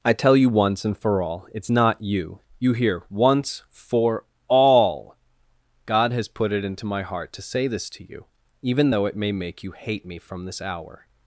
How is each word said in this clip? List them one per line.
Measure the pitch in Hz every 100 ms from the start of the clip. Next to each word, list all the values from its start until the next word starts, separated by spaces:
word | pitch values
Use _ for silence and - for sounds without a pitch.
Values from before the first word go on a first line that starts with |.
I | 117
tell | 117 135
you | 135 131
once | 107 101 98
and | 110 98
for | 110 101
all, | 85 87 -
it's | 107 -
not | 120 117 -
you. | 101 101 85 95 _ -
You | 127
hear, | 117 117 85 -
once | 101 127 139 139 - _
for | _ - 120 113 113 _ _ _
all! | 131 135 127 101 71 53 _ _ _ _ _ _ _
God | - 110 120
has | 123 107
put | - 107
it | 104
into | 98 95 107
my | 98
heart | 92 90 78
to | -
say | - 127 131
this | 110 -
to | - 85
you, | 67 - _ _ _
even | 127 123 147
though | 107 101
it | 104
may | 104
make | 98 87 -
you | 95
hate | - - 107 90
me | 85
from | _ 92 90
this | -
hour." | 95 87 78 - _ _